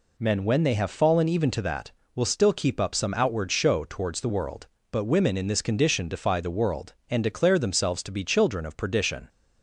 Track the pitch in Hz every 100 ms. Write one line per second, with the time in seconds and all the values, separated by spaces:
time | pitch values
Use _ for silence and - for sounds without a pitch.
0 | _ _ 110 101 98 139 156 107 98 -
1 | 156 165 160 170 147 120 90 71 - _
2 | _ - 120 - 208 - 143 - 92 -
3 | 101 98 131 113 92 - 156 90 71 -
4 | 92 85 123 101 73 - - _ _ 113
5 | 107 175 170 95 95 107 - 107 160 -
6 | 85 87 107 90 87 90 113 78 - _
7 | _ 120 110 - 175 190 110 - 95 90
8 | - 98 87 214 202 95 78 - 98 110
9 | - 69 - _ _ _